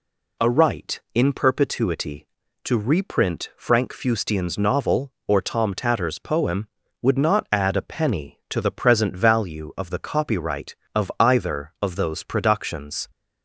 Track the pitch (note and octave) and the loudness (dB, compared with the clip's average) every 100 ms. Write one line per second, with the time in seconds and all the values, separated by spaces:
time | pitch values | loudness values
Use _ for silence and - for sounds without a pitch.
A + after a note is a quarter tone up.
0 | _ _ _ _ A#2 B2 D#3 D#2+ - - | _ _ _ _ 2 4 2 2 -8 -12
1 | _ A#2 C3+ C3+ C3+ B2+ C#3+ - G#2+ D#2+ | _ 0 0 2 0 2 -2 0 -2 -2
2 | D#2 D2 _ _ _ _ - A#2+ G#2+ E3+ | -6 -8 _ _ _ _ -2 -2 2 -2
3 | - - F#2+ E2+ - _ - A#2+ B2+ - | 0 0 0 0 -8 _ 0 0 0 -4
4 | B2+ A2+ - G2+ F2 F#2+ G#2 C3+ A#2 G2+ | -2 -2 -2 -2 -2 0 2 2 2 0
5 | C#3 _ - G2+ - A#2 G#2+ F#2+ A#2+ A#2 | -2 _ 0 0 2 -2 -2 0 -2 0
6 | E2+ - - D#3+ A#2 F#2 G#2+ _ _ _ | -2 -6 -4 -2 0 -2 -6 _ _ _
7 | B2+ C3 D#3 G3+ - G#2 G2 F#2+ - - | 0 2 2 0 0 0 2 0 -4 -4
8 | D#3 F2+ C#2+ _ _ A#2 G2 - B2+ A2+ | -2 -2 -6 _ _ -2 -2 0 2 4
9 | G#2+ F#2 A2+ A2+ F#2+ D#2 D2+ - E2+ F2 | 2 2 2 2 -2 -6 -8 -8 -6 -6
10 | - D3+ D3+ G2 D#2 C#2+ - - _ G#2+ | -4 -4 -2 -2 -2 -6 -8 -18 _ -4
11 | G2 - A#2 B2+ E2+ D2 D2+ _ G2 F2 | -2 2 4 4 0 -6 -8 _ -4 -2
12 | E2 D#2+ - A2 G#2+ G#2+ - D#2+ D2 - | -2 -4 -4 0 2 0 -2 -8 -8 -10
13 | - _ _ _ | -12 _ _ _